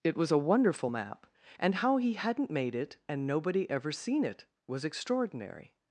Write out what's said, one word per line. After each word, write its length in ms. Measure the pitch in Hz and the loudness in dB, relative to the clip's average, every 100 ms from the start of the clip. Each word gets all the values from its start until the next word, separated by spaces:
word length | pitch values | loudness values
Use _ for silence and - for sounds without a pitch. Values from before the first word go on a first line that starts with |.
It 140 | 165 156 | -2 0
was 140 | 160 | 4
a 60 | 151 | 4
wonderful 520 | 147 226 233 - 123 | 6 4 4 2 -2
map, 400 | 117 101 - _ _ - - | -2 -6 -10 _ _ -20 -2
and 160 | 180 | 0
how 220 | 190 240 269 | 2 2 4
he 160 | 240 | 2
hadn't 380 | 214 220 240 277 | 0 -2 -2 -2
made 240 | 151 127 | 0 -2
it, 220 | 120 139 - - | -2 -6 -10 -6
and 160 | 143 | -4
nobody 440 | 139 147 165 185 185 | 0 0 0 0 0
ever 200 | 135 143 | -2 -2
seen 340 | 147 - 294 | -6 -2 0
it, 200 | 170 98 - _ - | 0 -4 -18 _ -8
was 180 | 131 | -4
extraordinary. 880 | 151 - - 254 240 131 98 80 - _ _ | -4 -6 -2 -2 0 -6 -10 -12 -18 _ _